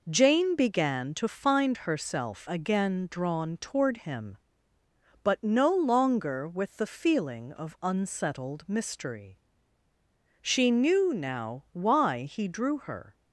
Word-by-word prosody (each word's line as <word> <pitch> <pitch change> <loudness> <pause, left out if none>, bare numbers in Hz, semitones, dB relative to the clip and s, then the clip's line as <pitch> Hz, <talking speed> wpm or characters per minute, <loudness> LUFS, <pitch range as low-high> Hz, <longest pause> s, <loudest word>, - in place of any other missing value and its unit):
Jane 305 - +6
began 155 - +1
to 225 +8 -1
find 275 +1 +2
herself 125 - -5
again 185 +2 -1
drawn 170 -2 -3
toward 270 +2 0
him, 115 - -9 0.9
but 200 +1 +1
no 260 - +4
longer 240 - +2
with 190 +4 -6
the 220 - -2
feeling 145 - -1
of 155 +2 -11
unsettled 150 -7 -4
mystery. 115 - -6 1.0
She 250 -2 +4
knew 345 +9 +4
now 130 - -6
why 215 - +2
he 195 +9 -5
drew 255 - -2
her. - - -12
190 Hz, 115 wpm, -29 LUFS, -, 1.0 s, Jane